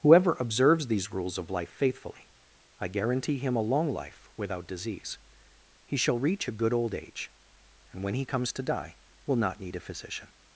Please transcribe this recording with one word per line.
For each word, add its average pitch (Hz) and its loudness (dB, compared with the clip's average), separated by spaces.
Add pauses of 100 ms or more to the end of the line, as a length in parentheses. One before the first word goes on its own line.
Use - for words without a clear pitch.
Whoever 170 8
observes 131 2
these 104 -2
rules 92 -4
of 87 -6
life 90 -4
faithfully - -4 (520)
I 95 -4
guarantee 123 0
him 127 -2
a 117 2
long 131 0
life 73 -10
without 92 -4
disease. 95 -8 (640)
He 143 -4
shall 123 2
reach 156 0
a - -4
good 113 2
old 117 0
age, - -10 (600)
and 98 -6
when 98 0
he 131 -2
comes 123 -2
to 131 -6
die 92 -4 (320)
will 139 2
not 107 0
need 92 -8
a 90 -4
physician. - -10 (260)